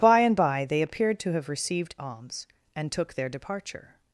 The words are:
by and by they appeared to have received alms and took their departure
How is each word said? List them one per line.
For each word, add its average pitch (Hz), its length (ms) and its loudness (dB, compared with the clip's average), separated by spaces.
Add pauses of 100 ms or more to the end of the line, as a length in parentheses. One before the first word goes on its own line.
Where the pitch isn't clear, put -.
by 226 200 8
and 233 140 4
by 139 300 2
they 151 160 0
appeared 214 380 -2
to 180 140 -4
have 151 140 -4
received 170 520 -6
alms 123 480 -14 (280)
and 156 160 -6
took - 260 -4
their 131 120 -4
departure - 680 -10 (180)